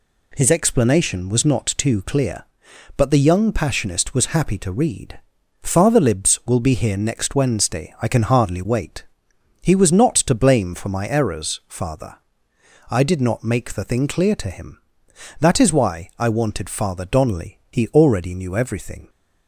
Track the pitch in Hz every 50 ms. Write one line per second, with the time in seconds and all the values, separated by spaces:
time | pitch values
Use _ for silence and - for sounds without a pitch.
0 | _ _ _ _ _ _ - - 139 - 165 170 - - - 131 117 120 139 170
1 | - - - 92 90 95 104 120 - 151 135 107 - - - - - 143 117 101
2 | - - - 143 131 90 - - - _ _ _ _ - - - - - - -
3 | 143 131 151 143 135 151 170 196 220 220 208 - 160 139 104 - - 98 85 -
4 | - - - 127 113 - - 143 - - 107 95 - 98 90 110 160 156 101 -
5 | - - - - _ _ _ _ _ _ _ _ - - - 165 185 226 233 233
6 | 156 117 104 95 98 - - - _ - 123 123 117 135 131 104 120 110 95 98
7 | 107 113 110 - - - - 139 135 127 117 104 - - - 82 80 - - -
8 | - 113 - 123 107 - 131 127 113 87 90 90 92 98 120 110 80 - _ -
9 | - - _ _ _ _ _ _ _ _ _ _ - 175 185 190 196 156 165 196
10 | 247 254 - - - - 131 104 131 135 135 117 95 87 87 - - 104 95 95
11 | 101 104 139 151 139 101 80 76 78 - - - _ _ - - 101 82 78 73
12 | - 50 - _ _ _ _ _ _ _ _ _ _ _ _ _ _ - 110 123
13 | 143 143 185 139 127 120 107 - - 113 117 123 - - - - 98 - 120 120
14 | 139 139 - - 180 208 208 - - 92 87 - - - - _ _ _ _ _
15 | _ _ _ - - - - - 147 170 180 - 269 202 160 147 120 98 85 82
16 | 82 - _ - 117 117 107 113 113 107 - - 90 - - - 110 98 90 85
17 | 90 90 - 131 135 123 98 85 - 101 _ _ _ _ - 127 113 - - 147
18 | 160 147 110 90 87 90 90 92 92 90 90 107 127 - 107 90 - - - -
19 | - _ _ _ _ _ _ _ _